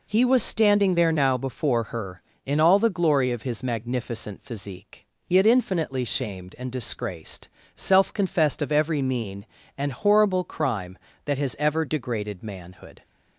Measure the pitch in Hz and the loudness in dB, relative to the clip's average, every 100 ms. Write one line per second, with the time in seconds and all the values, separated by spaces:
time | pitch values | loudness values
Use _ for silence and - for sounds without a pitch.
0 | _ 214 247 254 - - 208 208 196 170 | _ 0 4 2 0 2 4 4 4 4
1 | 170 160 135 127 127 - 147 117 110 120 | 2 2 2 0 -4 -2 0 0 0 -6
2 | 98 90 _ _ - 147 160 196 220 175 | -6 -10 _ _ -2 2 4 4 2 2
3 | 170 143 127 120 131 113 127 113 117 127 | 2 2 2 -2 -4 -4 -2 -2 -2 -4
4 | - 113 - 98 - 107 104 92 _ - | -4 -8 -8 -10 -8 -8 -6 -10 _ -20
5 | _ _ _ 180 202 247 - 175 156 131 | _ _ _ 4 4 2 2 -2 -2 -2
6 | 123 - 117 95 90 - 127 123 - - | -4 -4 -4 -6 -10 -8 -6 -6 -8 -6
7 | 117 85 76 - - _ _ - - 190 | -6 -6 -12 -16 -18 _ _ -16 2 2
8 | 190 - 190 - 151 - 131 147 151 151 | 2 -2 -2 2 0 0 0 0 0 0
9 | 131 127 104 98 - _ _ - 143 123 | 0 -2 -4 -8 -12 _ _ -6 -6 0
10 | 208 208 208 185 175 - 143 104 90 92 | 2 4 4 0 -4 -2 -2 0 -6 -12
11 | _ _ - 135 139 - 151 156 143 151 | _ _ -4 -2 -2 0 -2 0 -2 -4
12 | 123 113 104 95 107 95 87 92 82 - | -2 -4 -4 -6 -8 -8 -12 -14 -16 -18
13 | _ _ _ | _ _ _